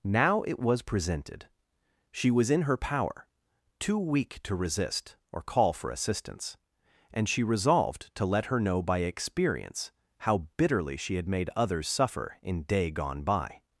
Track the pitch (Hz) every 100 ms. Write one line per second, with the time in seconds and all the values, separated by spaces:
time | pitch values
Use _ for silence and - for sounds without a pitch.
0 | 98 107 151 107 - - 117 123 - 104
1 | 85 80 - - - _ _ _ _ _
2 | _ - 127 120 113 156 143 127 - 143
3 | 95 - - _ _ _ _ _ - 214
4 | 175 143 127 - - 92 90 101 90 -
5 | - - _ 82 - - 107 - 60 62
6 | - 101 - - - - _ _ _ _
7 | _ 110 107 - 113 113 113 165 92 -
8 | - - 98 101 - 127 101 92 87 90
9 | 87 - - - 175 69 50 - - _
10 | _ _ - 104 78 - 170 117 73 69
11 | - 92 85 95 87 - 113 85 78 -
12 | 131 - 55 - - 87 73 101 85 78
13 | 71 71 73 98 58 - _ _